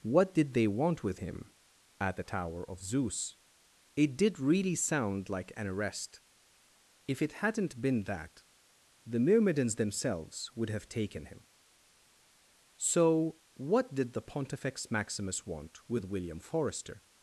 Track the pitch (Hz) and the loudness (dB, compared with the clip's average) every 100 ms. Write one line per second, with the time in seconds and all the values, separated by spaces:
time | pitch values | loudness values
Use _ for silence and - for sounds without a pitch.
0 | 107 151 190 160 147 123 110 101 165 160 | 4 4 6 2 2 4 4 4 2 2
1 | 104 90 87 - - _ _ _ _ _ | -2 -4 -6 -8 -14 _ _ _ _ _
2 | 95 92 - 101 85 85 - 92 92 127 | -4 -2 -6 -4 -4 -6 -10 -10 -2 -2
3 | 117 - - - _ _ _ _ _ - | 0 -4 -8 -12 _ _ _ _ _ 0
4 | 147 123 214 175 135 185 190 165 - 151 | 0 4 2 2 4 4 4 0 0 2
5 | 107 98 95 95 90 - 101 95 104 - | 2 0 -2 -6 -6 -6 -4 -2 -2 -4
6 | - - _ _ _ _ _ _ _ _ | -12 -14 _ _ _ _ _ _ _ _
7 | - 131 151 - 208 220 180 120 135 123 | -6 -2 -2 0 0 0 -2 0 0 2
8 | 98 92 80 - _ _ _ _ _ _ | 0 -6 -8 -16 _ _ _ _ _ _
9 | - 117 135 226 202 143 120 104 107 - | -2 2 6 6 6 4 2 2 0 0
10 | 139 87 78 - - 113 113 107 - 117 | -2 -4 -6 -12 -12 -4 -2 -4 -4 -4
11 | 104 90 - - _ _ _ _ _ _ | -4 -6 -14 -18 _ _ _ _ _ _
12 | _ _ _ _ _ _ _ _ - 170 | _ _ _ _ _ _ _ _ 2 6
13 | 165 160 160 - _ - 135 226 170 139 | 6 6 2 -4 _ -10 2 2 2 -2
14 | 123 117 - 147 135 139 135 - - 110 | -2 -4 -6 -6 -4 -4 -6 -6 -2 -2
15 | 104 - 95 - - 80 78 - - 117 | -2 -6 -6 -6 -6 -10 -10 -18 -4 -4
16 | 92 98 87 82 - 160 127 - - 107 | -2 -4 -4 -8 -4 -2 -2 -4 -12 -16
17 | _ _ | _ _